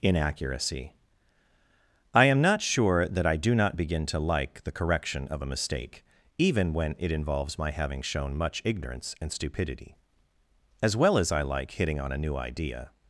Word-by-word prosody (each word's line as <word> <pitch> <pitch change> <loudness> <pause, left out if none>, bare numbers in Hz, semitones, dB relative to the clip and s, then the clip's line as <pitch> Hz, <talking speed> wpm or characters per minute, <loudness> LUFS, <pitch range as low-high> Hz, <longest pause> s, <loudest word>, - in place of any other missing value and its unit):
Inaccuracy 75 -7 -1 1.2
I 120 +2 +10
am 135 0 +6
not 205 +6 +5
sure 95 - +3
that 90 -3 0
I 80 0 +3
do 115 +10 +2
not 105 -6 +3
begin 80 -2 -2
to 80 - -1
like 75 -4 -2
the - - -6
correction 70 0 -2
of 75 -2 -7
a - - -5
mistake, 65 -1 -5 0.3
even 155 - +3
when 80 -1 -2
it 90 -1 -2
involves 75 0 -3
my 75 -1 -2
having 70 -4 -5
shown 70 +1 -4
much 85 0 -2
ignorance 70 - -4
and - - -6
stupidity, - - -6 0.9
as 110 0 +3
well 190 - +6
as 85 - +2
I 75 - +2
like 70 -1 -4
hitting 75 -2 -1
on 70 -1 -5
a 65 - -4
new 75 -1 -3
idea. 60 0 -7
80 Hz, 175 wpm, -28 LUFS, 70-95 Hz, 1.2 s, I